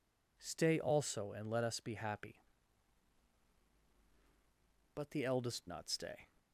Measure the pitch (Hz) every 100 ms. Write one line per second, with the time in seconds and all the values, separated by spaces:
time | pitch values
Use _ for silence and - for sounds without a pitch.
0 | _ _ _ _ - - 160 160 - 151
1 | - 113 101 104 107 113 117 - 117 104
2 | 107 104 - - _ _ _ _ _ _
3 | _ _ _ _ _ _ _ _ _ _
4 | _ _ _ _ _ _ _ _ _ 135
5 | 147 151 127 131 123 - - 80 - -
6 | - - - _ _